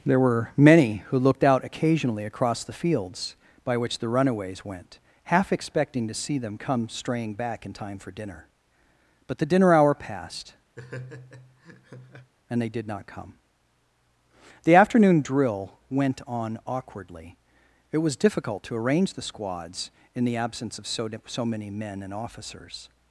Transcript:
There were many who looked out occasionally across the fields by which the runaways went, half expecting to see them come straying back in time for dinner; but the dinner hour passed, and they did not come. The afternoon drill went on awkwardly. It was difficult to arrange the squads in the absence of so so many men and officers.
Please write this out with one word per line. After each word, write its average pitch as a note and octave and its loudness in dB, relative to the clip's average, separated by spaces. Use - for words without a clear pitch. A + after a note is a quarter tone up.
There C3 2
were A#2+ 2
many C#3+ 8
who C3+ 0
looked C3 2
out C3+ 4
occasionally C3+ -2
across A#2 -2
the A#2 -12
fields A#2 -4
by B2 -2
which A#2+ -4
the A2+ -4
runaways A2+ -2
went, F#2 -14
half F#3 2
expecting C3+ -4
to A2 -10
see D3 -4
them G#2+ -8
come A#2 -2
straying A#2 -6
back A2+ -8
in G2+ -12
time G2+ -12
for - -16
dinner; F#2+ -14
but B2+ -8
the E3 -2
dinner F3+ 6
hour D3 6
passed, - -10
and A#2+ -2
they A#2 -4
did A2 -8
not G2+ -10
come. F#2 -16
The E3 8
afternoon F#3+ 6
drill A#2+ -2
went C3+ -2
on A2+ -6
awkwardly. F2 -10
It D#3+ -2
was D3 -2
difficult C3 0
to A#2+ -8
arrange C#3 0
the - -10
squads F2+ -10
in B2 -2
the A#2+ -2
absence A#2 -6
of G#2 -16
so A2+ -6
so - -6
many G#2+ -6
men G2+ -8
and F#2+ -12
officers. - -14